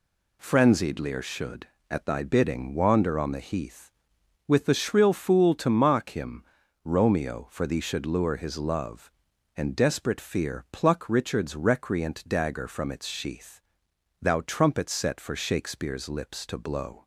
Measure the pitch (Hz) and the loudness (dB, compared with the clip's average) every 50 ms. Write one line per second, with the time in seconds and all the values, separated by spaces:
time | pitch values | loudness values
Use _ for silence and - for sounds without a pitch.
0 | _ _ _ _ _ _ _ _ - - - 131 127 123 107 82 92 76 - - | _ _ _ _ _ _ _ _ -4 2 4 6 8 8 6 6 2 -2 -2 -4
1 | 76 71 67 64 64 - - - - 62 62 - - _ _ _ _ _ 76 78 | -6 -6 -6 -6 -8 -10 -8 -8 -8 -8 -10 -14 -18 _ _ _ _ _ -8 -6
2 | _ - 76 71 73 71 - 123 127 - 67 62 65 65 69 78 90 101 113 113 | _ -4 -4 -4 -2 2 2 2 2 2 -2 -6 -8 -6 -2 2 4 4 4 4
3 | 90 87 78 76 73 71 69 67 - - - 95 73 - - - - _ _ _ | 2 2 0 -2 -2 -2 -4 -6 -8 -6 -6 -6 -6 -8 -12 -20 -20 _ _ _
4 | _ _ _ _ _ _ _ _ _ - 143 139 - - 143 - - - - 208 | _ _ _ _ _ _ _ _ _ 2 2 2 4 2 0 0 0 2 4 6
5 | 208 202 185 - - - 185 185 180 175 156 - - 135 110 110 131 151 143 117 | 6 6 4 0 2 4 4 6 6 4 4 2 0 2 4 4 4 4 4 2
6 | - - - 85 69 62 60 58 _ _ _ _ _ _ _ _ _ 80 82 90 | -2 -6 -8 -8 -8 -8 -10 -14 _ _ _ _ _ _ _ _ _ 0 4 6
7 | 107 117 104 82 69 62 58 58 60 _ - - 87 73 82 80 - - - 82 | 6 6 4 2 0 -4 -8 -10 -12 _ -6 -6 -2 -2 -2 -2 -2 -2 -6 -4
8 | 69 78 80 90 87 82 76 - 82 78 69 71 76 78 82 78 67 57 57 58 | -2 -2 0 0 0 0 -2 -4 -6 -8 -6 -6 -4 -4 -2 -4 -4 -8 -12 -16
9 | - _ _ _ _ _ _ _ _ _ _ - 73 71 65 - 120 147 143 - | -20 _ _ _ _ _ _ _ _ _ _ -6 -6 -4 0 2 2 2 2 0
10 | _ 123 101 - - - - 98 80 69 65 62 - _ - - - 160 170 - | _ -2 -4 -4 -6 -6 -4 -2 -2 -2 -4 -10 -12 _ -8 2 2 2 2 2
11 | - - 110 123 123 - - 113 87 78 78 76 78 107 127 - - - 101 85 | -2 0 0 0 0 0 -2 -2 -2 -4 -6 0 2 2 2 2 -2 -4 -2 -2
12 | 80 80 76 - - - - 85 80 78 67 67 64 - - - 78 69 65 - | -2 -4 -6 -8 -6 -2 -2 0 0 -2 -4 -6 -10 -8 -6 -6 -6 -6 -6 -8
13 | - - - - - 73 58 - - - - _ _ _ _ _ _ _ _ _ | -10 -10 -10 -8 -8 -10 -10 -10 -18 -20 -20 _ _ _ _ _ _ _ _ _
14 | _ _ _ _ - 92 82 82 - - - - 160 156 - - 87 - - - | _ _ _ _ 0 0 0 0 -2 -6 0 2 2 2 4 0 -4 -4 -6 -4
15 | - 82 65 - - - 73 - - - 90 80 - - - _ 87 73 67 67 | -2 -4 -4 -4 -8 -10 -8 -8 -2 -2 -2 -2 -2 -6 -10 _ -6 -6 -6 -8
16 | - - 73 73 67 _ - - - - - 62 58 - 71 69 65 55 53 - | -8 -8 -8 -8 -8 _ -12 -14 -10 -10 -10 -10 -6 -6 -6 -6 -6 -8 -12 -18
17 | _ | _